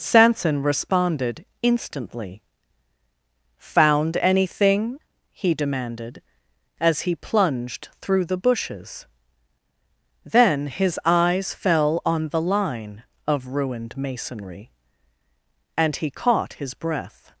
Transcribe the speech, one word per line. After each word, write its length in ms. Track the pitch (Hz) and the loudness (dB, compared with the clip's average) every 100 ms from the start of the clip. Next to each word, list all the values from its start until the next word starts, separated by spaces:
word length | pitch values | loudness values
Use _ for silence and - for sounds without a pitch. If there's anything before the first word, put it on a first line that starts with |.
Sanson 600 | - 226 233 226 160 143 | 6 6 6 4 0 0
responded 800 | 143 147 - 185 180 151 123 117 - _ | 0 -2 0 0 0 -2 -4 -6 -16 _
instantly 800 | 240 240 - 143 120 120 98 104 _ _ _ _ _ _ _ _ _ _ _ _ | 0 0 -2 -10 -8 -8 -8 -10 _ _ _ _ _ _ _ _ _ _ _ _
"Found 580 | - 175 151 147 160 160 | -2 2 4 4 0 0
anything?" 800 | 185 190 185 - 196 196 226 269 _ _ _ | 2 2 0 2 2 2 -2 -8 _ _ _
he 220 | _ 185 | _ -2
demanded, 720 | 151 143 139 120 117 117 139 _ _ _ _ _ _ | 0 0 -2 -4 -6 -10 -12 _ _ _ _ _ _
as 220 | 165 156 | 0 2
he 120 | 180 | -2
plunged 760 | 170 - 220 180 127 120 - - _ | -4 -2 0 2 0 -6 -10 -16 _
through 240 | - 190 | -2 0
the 120 | 170 185 | 0 0
bushes. 680 | 247 240 - 98 101 - - _ _ _ _ _ _ _ _ _ _ _ | 0 0 -4 -12 -12 -18 -20 _ _ _ _ _ _ _ _ _ _ _
Then 400 | 143 233 226 139 | 2 4 6 4
his 340 | 143 - 190 - | -2 0 0 2
eyes 480 | - 175 175 185 190 | 2 4 4 0 -4
fell 480 | - 185 160 151 160 | -4 2 4 2 0
on 260 | 170 165 156 | 0 0 0
the 120 | 165 | -2
line 600 | 170 202 185 117 107 104 - _ - | 0 0 -2 -4 -8 -14 -18 _ -2
of 220 | 147 127 | -2 -2
ruined 460 | 139 139 120 113 | -4 -2 -4 -6
masonry 760 | 135 135 127 - 117 95 90 113 _ _ _ _ _ _ _ _ _ _ - | -6 -6 -6 -8 -10 -10 -12 -16 _ _ _ _ _ _ _ _ _ _ -2
and 180 | 160 - | -2 -2
he 120 | 151 | -6
caught 440 | - 247 196 95 | -2 0 0 -2
his 200 | - 135 | -8 -10
breath. 560 | - 165 147 92 _ _ _ | -6 -6 -4 -8 _ _ _